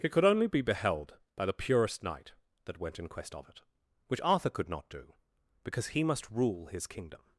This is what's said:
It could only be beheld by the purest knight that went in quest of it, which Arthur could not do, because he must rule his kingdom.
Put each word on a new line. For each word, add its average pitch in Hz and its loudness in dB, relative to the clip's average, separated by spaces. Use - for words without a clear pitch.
It 160 -2
could 170 6
only 220 6
be 156 2
beheld 95 0
by 98 -2
the 95 2
purest 117 2
knight 82 -8
that 80 -10
went 82 -6
in 85 -8
quest - -10
of 71 -12
it, - -20
which - -2
Arthur 175 4
could - -4
not 80 -6
do, - -14
because - -6
he 156 0
must 156 -2
rule 107 0
his 90 -8
kingdom. 82 -12